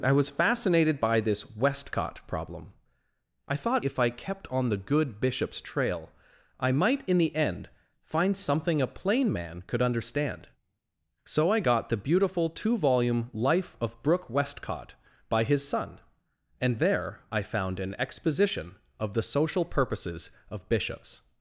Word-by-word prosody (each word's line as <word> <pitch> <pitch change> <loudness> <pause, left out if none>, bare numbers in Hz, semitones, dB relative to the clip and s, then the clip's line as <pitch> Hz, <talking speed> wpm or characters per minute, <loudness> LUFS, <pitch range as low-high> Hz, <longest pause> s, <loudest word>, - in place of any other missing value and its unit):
I 130 - +5
was 140 0 +4
fascinated 165 - +3
by 115 -1 +3
this 110 +3 -2
Westcott 140 +4 -1
problem; - - -7 0.7
I 140 - -1
thought 235 - 0
if 135 -1 -3
I 120 -1 +5
kept 195 +11 -8
on 130 -1 0
the 105 - +1
good 135 +1 0
Bishop's 130 0 -1
trail, - - -3 0.4
I 130 -1 +1
might 255 - +2
in 180 - +5
the 160 -3 +2
end 155 -1 -1 0.3
find 185 +5 +1
something 160 -3 +2
a 130 - +2
plain 220 +3 +1
man 85 +1 -7
could 120 +4 -2
understand; 125 +4 -1 0.8
so 155 +3 +3
I 220 +2 +4
got 120 - +2
the 115 - +1
beautiful 170 - +2
two 225 +7 0
volume 120 - +2
"Life 135 - +1
of 115 0 -4
Brooke 170 +3 +2
Westcott, 140 +3 -3 0.3
by 115 0 +3
his 140 +3 +2
Son" - - -3 0.6
and 125 -2 +2
there - - 0
I 110 -2 +1
found 95 -3 -3
an 95 +3 -6
exposition 145 - 0 0.2
of 110 -2 -4
the 115 - +1
social 160 - +1
purposes 90 - -1 0.2
of - - -10
bishops! - - -1
140 Hz, 155 wpm, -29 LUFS, 115-165 Hz, 0.8 s, I